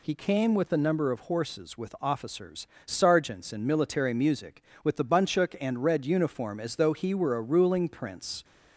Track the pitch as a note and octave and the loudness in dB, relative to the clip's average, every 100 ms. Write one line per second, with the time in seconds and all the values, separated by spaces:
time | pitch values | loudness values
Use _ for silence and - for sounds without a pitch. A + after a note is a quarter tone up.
0 | - D3 - G3+ A3+ G#3 F3 D#3+ D3+ D#3+ | -8 -6 0 2 2 2 2 2 2 2
1 | C#3+ A#2+ - E3+ D3 - F2 - A2 - | 0 -2 -2 -2 -2 -8 -14 -12 -12 -6
2 | C#3 C#3+ A#2+ - F2+ D2+ - - - - | -4 -4 -6 -12 -14 -16 -18 -20 -10 4
3 | F3+ F3 C#3+ F#2+ - A2 A#2+ D#3 C#3+ D3+ | 6 6 4 -10 -10 -4 0 0 0 0
4 | C3 A#2+ D3 C3+ F#2 - _ - D3+ - | 0 2 2 0 -6 -20 _ -4 -4 -2
5 | B2 E3+ F#3+ F#3+ F3+ - C3+ A#2+ D3 D#3 | 2 2 4 2 0 -2 -6 -2 0 0
6 | C3 F#3 E3 - A2 G#2+ A2+ - D#3 D#3 | 0 0 0 -2 -8 -6 -8 0 2 2
7 | F#3 G3 D#3+ A#2 A2+ E3+ F3+ F3+ E3+ - | -2 0 0 -2 2 4 4 2 -2 -4
8 | A2+ F#2 - - - _ _ | -10 -10 -12 -12 -14 _ _